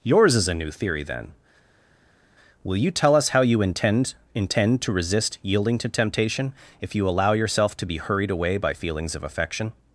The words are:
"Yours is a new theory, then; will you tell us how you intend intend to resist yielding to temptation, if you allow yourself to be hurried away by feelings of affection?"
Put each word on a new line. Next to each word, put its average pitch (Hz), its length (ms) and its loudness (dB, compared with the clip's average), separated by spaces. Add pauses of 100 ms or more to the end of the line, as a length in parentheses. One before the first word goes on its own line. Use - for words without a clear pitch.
"Yours 170 300 6
is 104 140 2
a 90 60 0
new 80 180 -4
theory, 78 320 -4
then; 60 320 -10 (1300)
will 95 140 -4
you 151 160 0
tell 147 240 4
us 143 140 2
how 131 120 4
you 117 200 4
intend 104 520 0 (220)
intend 113 440 0
to - 120 -4
resist 92 500 -2
yielding 101 340 0
to 117 120 -6
temptation, 113 680 -2 (260)
if - 140 -10
you 101 140 0
allow 95 240 2
yourself 107 440 0
to 104 100 -8
be 85 120 -6
hurried 101 320 -2
away 90 280 -2
by 80 160 -2
feelings 80 440 -6
of 73 80 -10
affection?" 85 480 -6 (220)